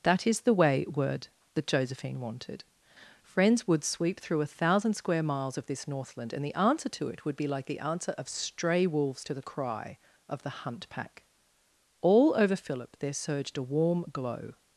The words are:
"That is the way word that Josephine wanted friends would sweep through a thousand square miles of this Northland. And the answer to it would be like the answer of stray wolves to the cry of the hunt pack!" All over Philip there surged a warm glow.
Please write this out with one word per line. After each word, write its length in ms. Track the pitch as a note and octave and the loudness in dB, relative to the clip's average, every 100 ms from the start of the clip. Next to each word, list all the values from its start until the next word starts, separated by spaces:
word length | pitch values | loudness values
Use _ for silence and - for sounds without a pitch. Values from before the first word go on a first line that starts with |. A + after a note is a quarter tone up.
"That 220 | - F3+ | 4 4
is 160 | A3+ A3+ | 2 2
the 120 | - | 4
way 300 | G3+ D#3 C3+ - | 6 6 6 0
word 360 | C#3+ C3+ C3+ - _ _ | -2 -2 -2 -10 _ _
that 140 | - - | -6 0
Josephine 520 | C#3+ B2+ B2+ C3 C3 | 0 0 -4 -8 -8
wanted 440 | A#2+ A#2+ - - - _ _ - - - | -8 -10 -12 -14 -16 _ _ -20 -20 -20
friends 460 | _ - G3 A#3 - | _ 4 4 4 4
would 160 | D#3+ | 2
sweep 360 | - - E3+ - | 2 0 -2 -2
through 220 | - D#3 | -2 0
a 80 | D3 | 0
thousand 460 | - E3+ G3 A3 | 0 2 4 2
square 280 | G3+ - E3 | -2 0 0
miles 340 | D#3 C#3 C3+ B2+ | 0 0 -2 -4
of 100 | - | -6
this 200 | C3+ - | -6 -4
Northland. 460 | C#3 B2+ - A#2 | -8 -8 -10 -8
And 100 | C3+ | -4
the 120 | C#3+ | -4
answer 340 | - G3+ D#4+ B3+ | 2 2 2 -4
to 180 | - C#3+ | -6 -6
it 160 | - | -4
would 140 | D3+ C#3+ | -6 -2
be 100 | D3 | -2
like 200 | C#3 C3+ | -2 -4
the 120 | D3 | -4
answer 320 | D3 F3 - D#3+ | -4 -4 -4 -6
of 100 | C3+ | -8
stray 580 | - - - E3+ F3+ | -8 -8 -2 0 2
wolves 380 | F#3 D3+ C#3 B2+ | 2 2 0 -2
to 120 | - C#3 | -8 -8
the 60 | |
cry 560 | - - B2+ G#2+ - B2+ _ _ - | -8 -6 -4 -6 -8 -14 _ _ -12
of 140 | C#3+ | -10
the 220 | C#3 - | -8 -8
hunt 240 | C3+ A#2+ - | -10 -10 -10
pack!" 380 | - - - _ _ _ _ _ _ _ _ | -10 -10 -14 _ _ _ _ _ _ _ _
All 340 | E3+ G#3+ D4+ - | 6 6 6 4
over 180 | G3+ G3 | 2 2
Philip 440 | - C3 A#2 - | -2 -8 -8 -6
there 120 | C#3+ | -6
surged 460 | C#3+ - C#3+ C3 - | -4 -4 -4 -4 -8
a 60 | |
warm 420 | B2+ D3 E3 F3 E3+ | -2 0 2 0 -4
glow. 420 | C#3 B2 A2 - - _ | -6 -6 -6 -10 -16 _